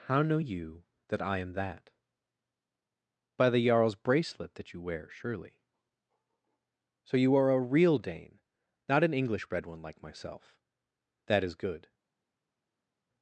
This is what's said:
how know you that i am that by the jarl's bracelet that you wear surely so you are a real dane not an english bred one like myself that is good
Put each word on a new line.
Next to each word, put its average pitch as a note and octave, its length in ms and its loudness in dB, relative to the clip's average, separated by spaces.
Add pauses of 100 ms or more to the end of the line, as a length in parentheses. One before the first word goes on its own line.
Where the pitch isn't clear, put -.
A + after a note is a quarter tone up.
how C#3 160 2
know D#3 160 2
you F2 460 -6 (240)
that G#2+ 120 -4
i F#2+ 200 -2
am F#2 120 -8
that F#2 380 -8 (1500)
by B2+ 140 4
the A#2+ 160 2
jarl's A2+ 300 4
bracelet - 580 -2
that - 180 -16
you F2 80 -14
wear E2+ 300 -8
surely - 500 -12 (1400)
so - 140 -4
you C3 180 4
are C3+ 160 4
a C3 100 4
real C#3+ 380 4
dane E2 400 -10 (500)
not C#3+ 140 4
an E3+ 100 2
english C3 340 -2
bred F2 200 -6
one E2 160 -14
like D#2+ 220 -14
myself - 560 -16 (640)
that G2+ 160 2
is F2 140 -6
good E2+ 320 -8 (1300)